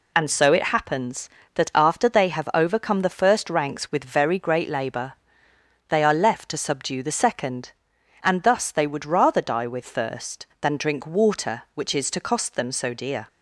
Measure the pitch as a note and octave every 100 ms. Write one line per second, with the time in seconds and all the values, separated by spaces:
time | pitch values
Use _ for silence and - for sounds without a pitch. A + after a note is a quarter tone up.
0 | _ E3 D3+ - C#3+ F3 - - - C3+
1 | B2 B2+ - _ _ - D#3+ - D#3 -
2 | A#3+ A#3 F#3 D#3+ D3+ E3 E3 A3 - G3
3 | F#3 - F#3+ G#3+ - E3 C#3 - - D3
4 | - D3 D3 F#3 E3+ D#3+ - C#3+ C3+ B2
5 | C3 - _ _ _ _ _ _ _ D#3
6 | D3+ D3+ G#3+ G#3+ - D#3 - C3+ - C3
7 | C3 - A#3+ - C3+ B2+ - _ _ _
8 | _ _ F3+ F#3 A3+ A#3+ - - D3+ D3
9 | D3 F3+ C#4 F#3 - A#2 A#2+ B2+ - -
10 | A2+ A#2 - - - _ C#3+ D3 D3+ D3
11 | D#3 F3 A3 F#3 - A2+ - - C#3 D3
12 | C3 C3+ - C#3+ - - B2 C3 B2+ A#2+
13 | B2+ C3 G#2+ _